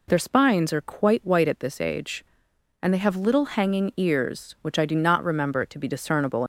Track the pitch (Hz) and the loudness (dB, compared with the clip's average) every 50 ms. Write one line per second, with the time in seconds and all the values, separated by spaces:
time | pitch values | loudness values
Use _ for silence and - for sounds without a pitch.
0 | _ - 180 175 - - - 254 277 269 214 175 165 156 156 151 - - - - | _ 2 0 0 0 2 2 4 4 4 4 2 0 0 -2 -4 -6 -8 -4 2
1 | - 208 220 240 _ 185 185 170 160 151 - _ - 135 - - - - 147 156 | 2 4 4 2 _ 0 2 2 2 2 -2 _ -6 -10 -6 -4 -4 -4 -4 -6
2 | 151 - - - _ _ _ _ _ _ _ _ _ _ _ _ - 180 190 185 | -8 -10 -12 -12 _ _ _ _ _ _ _ _ _ _ _ _ -2 -2 0 2
3 | 196 208 185 185 190 220 247 285 285 - - 220 196 196 196 196 196 196 _ - | 0 0 -2 0 0 2 2 2 0 0 -2 0 0 0 0 0 -2 -4 _ -2
4 | 185 175 151 135 123 - - - - - - _ - 156 - - 156 151 156 160 | 0 0 2 0 0 -2 -6 -10 -14 -18 -20 _ -10 -4 0 0 0 0 0 2
5 | 160 170 175 - - 175 160 151 143 143 135 131 - _ - 147 143 123 139 127 | 2 2 2 2 0 -2 -2 -2 -2 -2 -2 -2 -4 _ -8 -8 -6 -6 -6 -6
6 | - - 160 147 143 131 - 117 127 | -2 0 0 0 0 0 -2 -2 -2